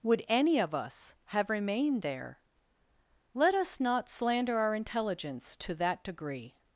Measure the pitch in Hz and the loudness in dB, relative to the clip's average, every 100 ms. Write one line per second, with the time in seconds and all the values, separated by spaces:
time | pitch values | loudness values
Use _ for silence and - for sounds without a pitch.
0 | 226 233 - 233 302 294 170 151 113 - | 4 2 4 2 4 4 2 -2 -6 -12
1 | - - - 208 208 214 202 214 294 254 | -18 -20 -4 -2 0 0 0 0 2 0
2 | 151 131 123 127 _ _ _ _ _ _ | -2 -6 -10 -14 _ _ _ _ _ _
3 | _ _ _ 247 330 392 370 - 254 247 | _ _ _ 4 4 4 0 0 0 0
4 | 247 - 240 240 247 226 214 214 220 233 | -2 -2 0 2 2 2 2 0 -2 -2
5 | 220 175 147 127 - - - 165 175 170 | -2 -2 -6 -8 -12 -10 -8 0 0 0
6 | - 170 151 135 117 _ _ | -8 -8 -8 -8 -10 _ _